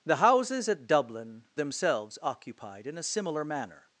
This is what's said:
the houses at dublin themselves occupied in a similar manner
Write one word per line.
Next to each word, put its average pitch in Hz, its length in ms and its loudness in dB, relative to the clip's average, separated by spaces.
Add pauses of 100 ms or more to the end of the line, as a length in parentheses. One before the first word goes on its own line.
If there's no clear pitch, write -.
the 156 120 2
houses 247 520 4
at 156 200 -2
dublin 113 580 0 (100)
themselves 139 640 -2
occupied 110 640 -10
in 156 140 -10
a 165 40 -10
similar 160 400 -4
manner 135 440 -8 (120)